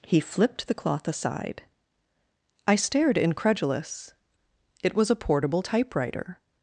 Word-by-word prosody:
He 175 -6 +4
flipped 195 - 0
the - - +1
cloth - - -4
aside. - - -5 1.0
I 200 - +7
stared 275 +7 +3
incredulous. 165 -5 0 0.7
It 185 - +1
was 220 +1 +3
a 240 - +5
portable 150 -4 0
typewriter. 230 +6 -3
200 Hz, 120 wpm, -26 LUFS, 160-225 Hz, 1.0 s, I